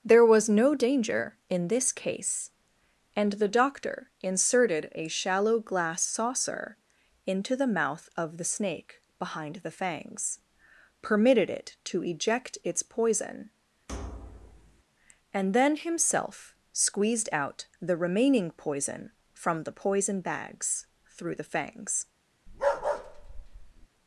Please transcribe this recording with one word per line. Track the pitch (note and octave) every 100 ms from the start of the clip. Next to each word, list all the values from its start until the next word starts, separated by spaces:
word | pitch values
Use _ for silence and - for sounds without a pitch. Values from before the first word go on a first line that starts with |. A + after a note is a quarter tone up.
There | G#3 A#3
was | A#3 A3 G#3+
no | G#3 C4
danger | C#4+ A#3+ C#4 A3 D3+ - _ _
in | F3+ F3
this | A#3 -
case, | - D#3+ - - - - _ _ _ _ _ _
and | - G#3
the | G3+ G#3
doctor | A#3 C4+ C#4 - - - _
inserted | F#3+ F#3+ - B3 A#3 D#3 -
a | E3 D#3+
shallow | - F#3+ F#3+ G#3 A3+
glass | A3 F#3+ E3 E3
saucer | - - A#3 B3+ - - - - _ _ _ _ -
into | F#3+ G3
the | C4 C4+
mouth | F#3 C#3+ D#3 - -
of | E3 E3+
the |
snake | E3 - G3+ D#3 - - _ _
behind | F3+ E3 D#3 E3+
the | E3
fangs, | - F#3+ D#3 - - - - _ _ _ - _ _
permitted | - G#3 A#3 A#3+ F3
it | - - -
to | - F3+
eject | F3 D#3 - B3 - -
its | F3+ E3+
poison, | - - A3+ G#3 - - - _ _ _ - - - - - - - - _ _ _ _ _ _ _
and | G3 F#3+
then | G#3+ C#4
himself | D4+ E4+ E4+ - F3+ - - - _ _
squeezed | - - G#3 G#3+ A#3 -
out | D3+ C#3 - - _
the | E3+ E3+
remaining | F3 F#3+ C4+ B3+ E3+
poison | - D#3+ C#3+ - - - _ _
from | - - E3
the | D3+
poison | - G3+ G3 G3 G3
bags | F3 D3+ - - - - - _ _
through | - E3+ D#3+
the | D3+
fangs. | E3+ C#3+ - - - - _ _ _ - - C#5+ - - - - - - - - - - - - _